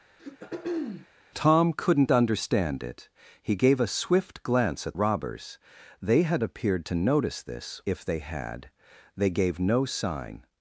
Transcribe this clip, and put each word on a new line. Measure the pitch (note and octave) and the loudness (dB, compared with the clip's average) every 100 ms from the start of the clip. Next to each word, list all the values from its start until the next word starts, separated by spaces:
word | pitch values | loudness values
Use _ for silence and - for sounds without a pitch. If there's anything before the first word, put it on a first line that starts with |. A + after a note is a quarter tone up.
| _ _ C#4 C#4 - E4 E4+ E4+ B3+ F3 - _ _ | _ _ -20 -18 -12 -8 -4 -4 -4 -8 -14 _ _
Tom | - D3+ D#3+ E3+ | 0 4 4 4
couldn't | - - C#3+ C3+ | 0 2 4 6
understand | B2+ A#2 G#2+ - A2+ E2 C2 | 6 4 2 0 0 0 -2
it. | A#1+ - - _ - - | -6 -10 -20 _ -20 -12
He | - G2+ | -4 2
gave | B2+ C3 | 4 4
a | A2+ | 0
swift | - - F3+ - - | -4 0 0 0 -12
glance | - B2 G#2+ C#2 - | -2 0 0 -2 -8
at | |
robbers. | E2+ G#2 G2 C2 A1 - - _ - - - | -2 0 0 -4 -10 -14 -20 _ -20 -20 -8
They | F#2 B2+ | 2 2
had | E3+ D#3+ | 4 0
appeared | A2 - G#2+ F#2 - | -2 -2 0 0 0
to | |
notice | E2+ G2+ D3 A2 - | 0 2 2 0 -6
this, | - A#1+ - - | -10 -10 -10 -8
if | - F2+ | -6 -4
they | - E2 | -4 -6
had, | D2 D#2 A1+ A#1+ - _ _ - - | -6 -8 -8 -10 -16 _ _ -20 -20
they | - G2 | -2 0
gave | F2 F#2 E2 | 2 0 2
no | F#2 B2 | 2 2
sign. | C3+ - G2 D2 A1+ A1 _ _ | 0 -4 -4 -4 -8 -14 _ _